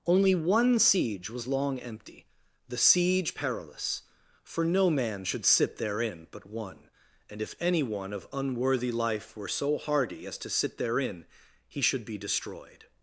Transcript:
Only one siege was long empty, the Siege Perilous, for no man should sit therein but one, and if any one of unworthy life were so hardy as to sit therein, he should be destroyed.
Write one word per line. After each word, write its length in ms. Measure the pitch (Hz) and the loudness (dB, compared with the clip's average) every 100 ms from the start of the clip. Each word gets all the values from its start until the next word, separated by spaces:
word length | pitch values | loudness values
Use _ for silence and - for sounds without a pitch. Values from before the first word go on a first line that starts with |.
| - | 4
Only 260 | 190 196 | 6 6
one 460 | 180 160 214 247 233 | 4 4 4 4 4
siege 500 | - 196 123 98 95 | 4 4 0 -2 -6
was 180 | 120 117 | -8 -2
long 320 | 135 143 131 | 0 0 -2
empty, 460 | 120 107 - - _ _ _ _ - | -6 -10 -12 -20 _ _ _ _ -8
the 100 | 123 | 0
Siege 580 | - 180 175 185 165 | 4 4 4 2 -2
Perilous, 720 | - 143 110 78 - - - _ _ _ _ | -4 -4 -4 -8 -10 -8 -8 _ _ _ _
for 200 | - - | -6 0
no 260 | 165 185 190 | 2 4 4
man 360 | 147 117 98 | 4 0 -2
should 200 | 95 120 | -4 -2
sit 320 | - - 139 - | 2 2 2 0
therein 500 | 110 104 117 82 80 | -2 0 -2 -4 -14
but 160 | 104 104 | -16 -8
one, 420 | 110 98 80 73 _ _ _ _ | -6 -6 -10 -20 _ _ _ _
and 120 | 104 | -6
if 140 | 107 - | -6 -2
any 240 | 170 175 | 0 2
one 300 | 127 104 95 | 0 -2 -4
of 140 | 101 - | -6 -6
unworthy 580 | 139 135 120 131 131 123 | -4 -4 0 2 2 0
life 440 | 117 117 110 - | 0 0 0 -4
were 140 | 110 101 | -10 -6
so 280 | - 143 147 | -2 0 0
hardy 480 | - 147 127 82 | 2 2 2 -4
as 120 | 92 - | -8 -10
to 100 | 110 | -4
sit 280 | - 139 - | -2 -2 -2
therein, 480 | 120 123 127 90 - - - _ _ | -2 0 -2 -6 -14 -20 -20 _ _
he 140 | 143 | -2
should 240 | - 127 | 0 -2
be 120 | 107 104 | -4 -6
destroyed. 680 | 101 - 107 90 71 - - _ | -4 -4 -4 -12 -14 -20 -20 _